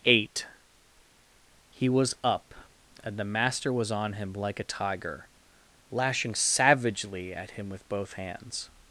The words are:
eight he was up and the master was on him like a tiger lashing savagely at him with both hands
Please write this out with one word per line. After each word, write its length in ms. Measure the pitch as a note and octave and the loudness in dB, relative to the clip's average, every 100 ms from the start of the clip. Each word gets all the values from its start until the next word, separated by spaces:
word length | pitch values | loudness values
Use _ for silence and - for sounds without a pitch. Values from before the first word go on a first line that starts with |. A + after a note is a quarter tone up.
eight 420 | B2 A#2+ G#2 - - - _ _ _ _ _ _ _ _ _ - _ | 8 6 4 -8 -10 -18 _ _ _ _ _ _ _ _ _ -20 _
he 180 | - B2+ | 0 4
was 280 | B2+ C3 - | 4 2 0
up 320 | B2+ F#2+ - - - - - - | 0 0 -4 -20 -20 -20 -20 -12
and 140 | A2 G#2 | -8 -6
the 60 | |
master 480 | G2+ G#2+ B2 - C#3+ | -2 0 0 0 -2
was 200 | B2 G#2+ | 0 0
on 220 | G#2 G#2+ | -2 -2
him 200 | G2+ G2 | -4 -6
like 240 | G2+ G2+ - | -4 -4 -4
a 40 | |
tiger 640 | - - G2+ F#2 F2 C#2+ - - _ _ _ _ _ | -8 -4 -2 -2 -6 -10 -16 -20 _ _ _ _ _
lashing 420 | A#2 C3 B2+ A#2+ | -2 0 0 -2
savagely 1000 | G#2 - - C3 C#3+ A#2+ G2+ G2+ F#2+ F#2 | 0 2 6 6 6 4 -2 -8 -8 -8
at 160 | F2 G2 | -8 -10
him 180 | - G2+ | -10 -8
with 180 | F#2+ - | -10 -6
both 260 | G2+ F#2+ | -4 -4
hands 580 | - F#2+ F#2 A#2 - - - - | -8 -8 -10 -10 -12 -12 -18 -20